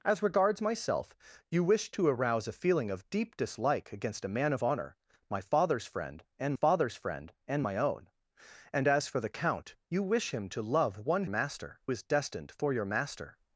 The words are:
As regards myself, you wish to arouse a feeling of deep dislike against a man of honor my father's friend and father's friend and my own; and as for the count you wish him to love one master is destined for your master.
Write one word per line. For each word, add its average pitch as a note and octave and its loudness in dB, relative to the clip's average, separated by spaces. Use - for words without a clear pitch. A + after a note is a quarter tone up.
As G3+ 2
regards G3+ 2
myself, G#3 -2
you F3 4
wish G3+ 4
to F#3 2
arouse A#2 2
a G#2+ -8
feeling E3 2
of F#2 -4
deep G#3+ -2
dislike A#2+ 0
against G#2+ -4
a G2 -4
man C#3 2
of B2 0
honor A#2+ -2
my G2+ -2
father's D3 2
friend D2 -8
and C#3 -2
father's D3+ 2
friend D2 -8
and C#3+ 0
my G2+ -2
own; A#2+ -2
and C#3 2
as C#3+ 2
for C3+ -4
the G#2+ -2
count C3+ -4
you F#3 0
wish G3+ -2
him G2+ -6
to A#2+ -4
love A2 0
one F#3 0
master - -6
is B2+ -2
destined G2+ -2
for C#3+ -2
your A2 0
master. A2 -4